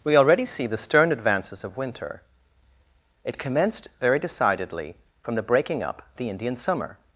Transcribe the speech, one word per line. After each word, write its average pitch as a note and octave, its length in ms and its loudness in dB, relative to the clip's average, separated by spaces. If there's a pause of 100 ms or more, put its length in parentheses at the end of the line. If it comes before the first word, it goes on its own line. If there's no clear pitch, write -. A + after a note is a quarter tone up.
We D3+ 140 6
already E3+ 300 6
see - 180 -6
the A2 140 -2
stern D#3+ 320 4
advances G#2 520 -2
of G2+ 140 -10
winter. B2+ 460 -10 (1000)
It B2 140 -8
commenced D#3 500 -2 (120)
very B2+ 180 2
decidedly F#2 800 -2 (260)
from A#2 140 -6
the A2 80 -2
breaking B2+ 400 0
up - 180 -6 (160)
the A#2+ 120 -6
Indian A2 240 -6
summer. B2 440 -4 (180)